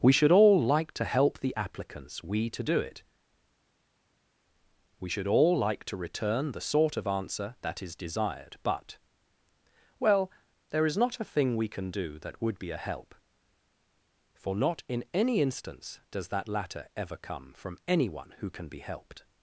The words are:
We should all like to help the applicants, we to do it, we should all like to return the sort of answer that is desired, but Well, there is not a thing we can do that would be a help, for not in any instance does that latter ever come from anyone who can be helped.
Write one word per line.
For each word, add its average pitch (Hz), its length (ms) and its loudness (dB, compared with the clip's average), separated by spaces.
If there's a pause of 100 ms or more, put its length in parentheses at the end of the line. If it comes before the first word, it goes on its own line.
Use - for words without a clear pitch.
We 127 100 10
should 147 200 6
all 202 280 8
like 147 340 2
to - 120 -2
help 139 340 2
the 135 160 -2
applicants, 90 680 -8
we 107 280 0
to - 120 -6
do 147 160 0
it, - 240 -8 (1900)
we 92 120 -6
should 98 180 -2
all 147 300 4
like 107 280 0
to - 100 -6
return 110 560 -2
the 92 100 -8
sort 151 340 2
of 101 100 -4
answer 98 540 -4
that - 220 -6
is 87 140 -10
desired, 85 680 -4
but - 340 -4 (1000)
Well, 202 320 4 (380)
there 156 160 2
is 151 100 0
not 233 240 0
a - 100 -6
thing 127 280 2
we 110 100 0
can 95 240 -6
do 85 280 -4
that - 220 -10
would 113 200 -2
be 87 100 -6
a 78 80 -6
help, - 380 -8 (1200)
for 95 180 -4
not 143 340 -2
in 120 240 -4
any 220 300 2
instance - 580 -6 (120)
does 95 160 -6
that 98 200 -4
latter 101 380 -6 (100)
ever 87 200 -6
come 67 400 -12
from 90 320 -10
anyone 98 500 -2
who 98 120 -6
can 82 180 -10
be 71 120 -12
helped. - 440 -12 (180)